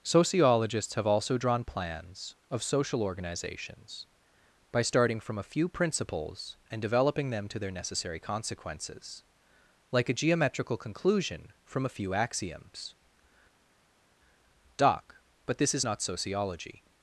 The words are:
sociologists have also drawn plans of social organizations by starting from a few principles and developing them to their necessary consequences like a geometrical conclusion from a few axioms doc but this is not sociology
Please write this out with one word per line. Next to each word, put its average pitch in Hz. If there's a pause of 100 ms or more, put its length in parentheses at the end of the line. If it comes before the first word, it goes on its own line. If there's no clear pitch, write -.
sociologists 123
have 107
also 107
drawn 120
plans 85 (140)
of 120
social 139
organizations - (640)
by 120
starting 117
from 107
a 98
few 165
principles 95 (140)
and 113
developing 131
them 104
to 110
their 98
necessary 87
consequences - (680)
like 123
a 131
geometrical 143
conclusion 117 (120)
from 135
a 127
few 95
axioms - (1800)
doc - (300)
but 123
this 143
is 120
not 107
sociology 95 (200)